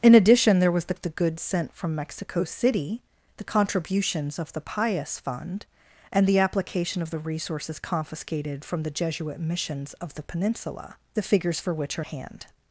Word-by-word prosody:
In 235 0 +13
addition 225 -2 +9
there 180 -1 +6
was 175 -1 0
the 180 - -2
of 185 - -18
the 175 - -3
goods 165 0 -1
sent 175 -4 -1
from 170 -4 -3
Mexico 175 +4 -3
City, 225 - 0 0.3
the 210 - -10
contributions 190 -6 0
of 165 - -5
the 155 - -5
Pious 205 -4 -1
Fund, 180 +11 -7 0.5
and 195 -1 +5
the 195 0 +5
application 185 -2 0
of 160 - -4
the 160 - -4
resources 160 0 -4
confiscated 155 -3 -4
from 165 -3 -4
the 155 - -4
Jesuit 160 0 -3
missions 155 -4 -3
of 170 -5 -10
the 150 - -9
peninsula, 195 +9 -4 0.2
the 215 - +1
figures 175 -5 +2
for 175 0 -2
which 150 -1 -4
are 160 - -3
hand. 145 -5 -11
170 Hz, 180 wpm, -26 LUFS, 155-195 Hz, 0.5 s, In